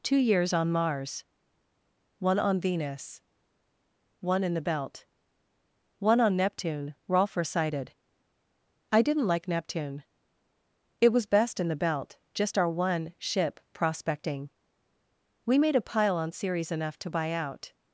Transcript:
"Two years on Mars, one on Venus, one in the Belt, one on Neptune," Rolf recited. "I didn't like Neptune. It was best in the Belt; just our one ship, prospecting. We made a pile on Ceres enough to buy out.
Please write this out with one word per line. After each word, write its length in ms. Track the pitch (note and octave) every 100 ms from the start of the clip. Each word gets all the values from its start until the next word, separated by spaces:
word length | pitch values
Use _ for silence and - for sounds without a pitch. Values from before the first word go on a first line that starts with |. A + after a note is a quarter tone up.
"Two 140 | - C#4
years 360 | A#3+ F#3+ F3+
on 180 | E3+ E3
Mars, 540 | E3 E3 C#3+ C3+ - - _ _ _ _ _ _ _ _ _
one 200 | F#3 F#3
on 200 | G3+ F#3+
Venus, 640 | F#3 F3 D3 C#3 - - _ _ _ _ _ _ _ _ _ _
one 240 | F3 F#3+
in 100 | F#3
the 80 | E3+
Belt, 440 | D3+ D#3 C3+ - _ _ _ _ _ _ _ _ _ _
one 200 | G3+ A#3
on 160 | A3+
Neptune," 600 | F#3 F#3+ - E3 D3+ C#3+ - -
Rolf 300 | F3+ G3+ -
recited. 560 | E3 F3 D#3 D3 C3 _ _ _ _ _ _ _ _ _ _
"I 100 | G#3+
didn't 260 | A#3+ D4+ A3
like 200 | E3+ -
Neptune. 560 | E3+ - E3 C#3+ C#3+ - _ _ _ _ _ _ _ _ _
It 100 | A#3
was 160 | A#3+
best 340 | G#3+ G3+ A#3 -
in 80 | E3+
the 80 |
Belt; 440 | D3 E3+ D3 - - _
just 240 | - G#3 -
our 120 | E3+
one 460 | E3 F#3 F3 E3 _
ship, 420 | - G3 D#3+ - _
prospecting. 760 | - D#3+ D#3 - D3 - C#3 C#3+ _ _ _ _ _ _ _ _ _ -
We 120 | C#4
made 180 | D#4 C#4
a 60 |
pile 340 | - A3 G#3 F3
on 160 | D#3+
Ceres 400 | - F#3+ F3+ E3
enough 260 | D#3 D#3 -
to 100 | F3
buy 220 | E3 D#3+
out. 420 | E3 D3 - - _ _